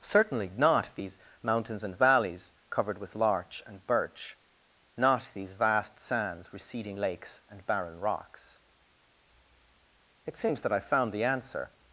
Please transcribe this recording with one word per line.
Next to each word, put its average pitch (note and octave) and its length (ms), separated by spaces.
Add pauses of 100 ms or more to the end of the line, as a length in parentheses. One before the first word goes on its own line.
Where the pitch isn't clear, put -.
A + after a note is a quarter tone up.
Certainly B2+ 560
not C#3 380
these F#2+ 220 (260)
mountains A2+ 400
and F#2+ 120
valleys A2+ 580 (160)
covered G#2 280
with G2 180
larch G#2+ 520
and G2 180
birch, - 520 (600)
not B2+ 360
these F#2+ 180
vast G#2+ 480
sands, F#2+ 520
receding G#2 460
lakes F#2+ 540
and F#2+ 180
barren F2 320
rocks. - 600 (1700)
It - 120
seems D#3 240
that G#2+ 120
I G2+ 60
found B2+ 320
the G#2 120
answer. B2 480 (220)